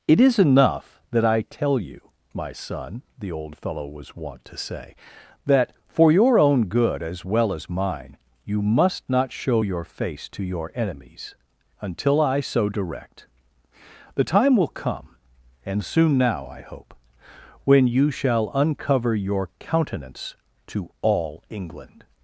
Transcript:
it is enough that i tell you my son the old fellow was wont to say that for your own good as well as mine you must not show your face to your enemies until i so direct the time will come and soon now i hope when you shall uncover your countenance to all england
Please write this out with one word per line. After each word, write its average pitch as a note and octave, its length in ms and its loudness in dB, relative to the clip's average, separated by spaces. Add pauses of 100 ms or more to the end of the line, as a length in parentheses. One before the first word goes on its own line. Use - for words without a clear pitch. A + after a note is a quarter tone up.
it D#3+ 120 6
is B3+ 200 6
enough C3 600 4 (120)
that A#2 120 2
i A2 200 2
tell C#3+ 340 -2
you C2+ 320 -8 (240)
my D2+ 200 -8
son E2 500 -10 (160)
the G2+ 120 -8
old D#2 240 -8
fellow D#2 320 -8
was D2 280 -16
wont D2 300 -12
to - 120 -16
say - 380 -12 (500)
that C#3 280 2 (140)
for D#3+ 240 4
your A3 280 4
own C#3+ 260 4
good F2+ 380 0
as F2 200 -8
well G#2 300 0
as D#2+ 160 -10
mine E2+ 480 -4 (260)
you G#2 200 -2
must B2 440 0
not C3 240 0
show A#2 300 0
your F#2+ 240 -2
face E2+ 460 -8
to - 140 -8
your F2+ 300 -4
enemies F2+ 600 -8 (460)
until C#3 400 0
i C#3 180 0
so A2+ 300 0
direct F#2 580 -8 (880)
the C3+ 100 0
time A#3+ 320 4
will F#3 120 2
come - 480 -8 (500)
and G2+ 180 -2
soon D#3+ 320 2
now A2+ 300 0
i - 160 -16
hope - 320 -16 (720)
when C3+ 220 6
you C3+ 240 2
shall A#2 420 -2
uncover C3+ 640 0
your G2 340 -2 (100)
countenance E2 760 -4 (320)
to F#2 240 -6 (100)
all E2+ 480 0
england D2+ 560 -10 (180)